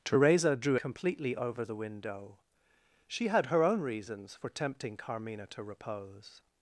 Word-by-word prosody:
Teresa 150 +2 +7
drew 135 +2 +2
completely 140 0 -2
over 120 -1 -3
the 110 -1 -7
window: 105 -2 -9 0.7
she 235 - -1
had 220 +1 +4
her 165 -1 +5
own 200 +6 +5
reasons 110 - -6
for - - -7
tempting 140 -6 -5
Carmina 110 -2 -8
to - - -10
repose. 100 -1 -11
115 Hz, 145 wpm, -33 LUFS, 105-145 Hz, 0.7 s, Teresa